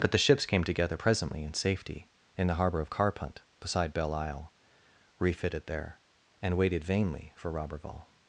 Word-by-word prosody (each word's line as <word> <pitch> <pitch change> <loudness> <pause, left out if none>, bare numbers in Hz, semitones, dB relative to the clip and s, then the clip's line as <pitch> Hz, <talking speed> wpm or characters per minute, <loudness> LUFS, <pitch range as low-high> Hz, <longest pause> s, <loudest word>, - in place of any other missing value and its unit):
But - - +4
the - - +6
ships - - +7
came 95 -3 +3
together 85 -1 0
presently 105 -5 +1
in 75 +1 -9
safety 95 0 -2 0.3
in 95 -1 +1
the 85 - +2
harbour 90 -1 +2
of 80 +1 -4
Carpunt 100 0 -1 0.2
beside 85 -4 -1
Belle 80 -2 -1
Isle, 75 0 -5 0.7
refitted 90 -1 -1
there, - - -7 0.4
and 90 -1 0
waited 90 -4 +3
vainly 95 -2 -1
for 85 - -6
Roberval. 75 -2 -8
85 Hz, 165 wpm, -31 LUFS, 80-95 Hz, 0.7 s, ships